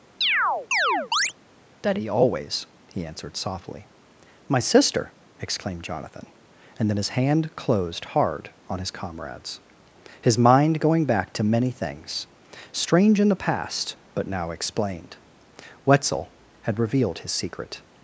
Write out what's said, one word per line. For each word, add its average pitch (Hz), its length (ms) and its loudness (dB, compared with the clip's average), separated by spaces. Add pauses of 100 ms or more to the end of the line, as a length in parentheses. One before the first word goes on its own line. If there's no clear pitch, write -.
(1800)
"Daddy 104 280 -2
always," 95 560 0 (260)
he 87 140 -6
answered - 300 -12
softly. 92 520 -8 (600)
"My 135 120 4
sister!" - 540 2 (260)
exclaimed - 440 -8
Jonathan, - 440 -10 (500)
and 107 120 2
then 104 80 0
his 101 120 -2
hand 147 460 0
closed 92 500 -2
hard 92 440 0 (180)
on 92 120 -4
his 92 120 -6
comrade's, 82 680 -12 (600)
his 117 160 4
mind 139 420 6
going 160 260 2
back 107 280 0
to 110 100 -2
many 117 280 2
things, - 560 -8 (440)
strange 202 480 4
in 208 80 4
the 202 80 4
past, - 600 -4 (180)
but 95 140 -2
now 90 220 -4
explained. 90 680 -6 (680)
Wetzel 135 460 2 (300)
had 107 180 -2
revealed 110 400 0
his - 120 -10
secret. - 500 -8 (220)